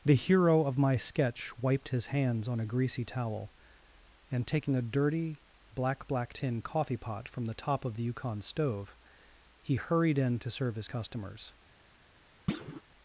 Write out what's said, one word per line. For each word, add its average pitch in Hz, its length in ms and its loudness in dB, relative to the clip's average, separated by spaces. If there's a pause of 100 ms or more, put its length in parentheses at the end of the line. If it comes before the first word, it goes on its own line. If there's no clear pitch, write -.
The 147 120 8
hero 165 500 6
of 139 140 0
my 135 180 6
sketch - 540 0 (100)
wiped 131 280 0
his 123 180 -2
hands 120 400 0
on 123 120 -2
a 113 60 -2
greasy 123 400 -2
towel 107 480 -6 (760)
and, 135 160 0
taking 147 280 0
a 127 60 2
dirty, 147 600 0 (340)
black 131 320 -2
black 123 260 -2
tin 117 300 -2
coffee 135 360 -2
pot 110 300 -8
from 120 200 -6
the 110 80 -4
top 139 300 -2
of 117 100 -4
the 117 100 -4
Yukon 117 360 -4
stove, 107 540 -4 (680)
he 139 140 -2
hurried 165 460 2
in 123 220 2
to 117 100 -6
serve 123 240 -2
his 107 140 -8
customers. 104 680 -8 (1500)